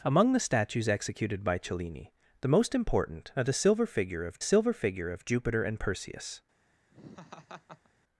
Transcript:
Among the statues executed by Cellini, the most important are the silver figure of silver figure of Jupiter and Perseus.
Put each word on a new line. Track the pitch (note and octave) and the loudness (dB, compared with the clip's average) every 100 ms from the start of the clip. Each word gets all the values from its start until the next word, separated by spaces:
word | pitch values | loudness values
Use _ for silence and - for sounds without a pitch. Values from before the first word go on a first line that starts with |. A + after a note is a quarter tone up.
Among | C3 D3+ A#3+ | 4 4 6
the | C4 | 4
statues | - A#2+ G#2 A#2+ A2 | 2 0 2 0 0
executed | G#2 - - G#2+ G2 | 0 -2 -4 -4 -2
by | G2+ F2+ | -2 -2
Cellini, | - F2 E2+ C#2+ - _ _ _ | -4 -6 -6 -10 -14 _ _ _
the | C3 | 4
most | D#3+ A#3+ | 4 4
important | C4 A3 G#2+ - E2 - | 0 2 0 0 -6 -6
are | - | -2
the | B2+ | 0
silver | C3+ F#3+ G#3+ | 2 2 4
figure | A#3 - F#2 E2 | 0 -2 -4 -4
of | F2 - | -6 -6
silver | - G3+ A#3 | 2 4 4
figure | A3 G#2+ F#2+ E2+ | 0 -2 -2 -6
of | F2 - | -6 -2
Jupiter | A#2+ A#2+ A2+ | -2 0 -2
and | F#2+ A2 | -2 -2
Perseus. | - F#2 - - - - _ _ _ _ _ - - - D#3+ E3 - F3 _ D3+ _ _ _ | -4 -4 -8 -12 -12 -14 _ _ _ _ _ -20 -20 -20 -20 -20 -18 -20 _ -20 _ _ _